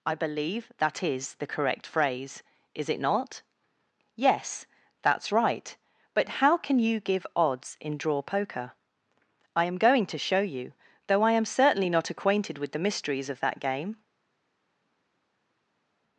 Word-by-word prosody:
I 160 - 0
believe 160 +8 -4
that 155 +3 0
is 135 -6 -3
the 145 - -6
correct 145 -1 -2
phrase, 135 -4 -1 0.3
is - - -6
it - - -1
not?" - - -1 0.7
"Yes, - - +1 0.4
that's - - +2
right; - - +1 0.4
but - - 0
how 290 +5 +7
can 280 -6 +1
you 225 -1 +2
give 190 -3 -2
odds 135 -6 0
in 150 -1 -6
draw 145 -2 -1
poker?" 190 -10 -4 0.8
"I 170 0 +4
am 180 +1 -4
going 230 +1 +5
to 155 -4 -4
show 190 0 +3
you, 135 -10 -5 0.3
though 195 +1 +3
I 225 +1 +5
am 225 0 +3
certainly 215 -7 +4
not 165 -1 +2
acquainted 200 -5 0
with 145 0 -6
the 150 +3 -4
mysteries 145 -9 -2
of 135 -2 -7
that - - -1
game. 140 +11 -4
170 Hz, 150 wpm, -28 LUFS, 145-205 Hz, 0.8 s, how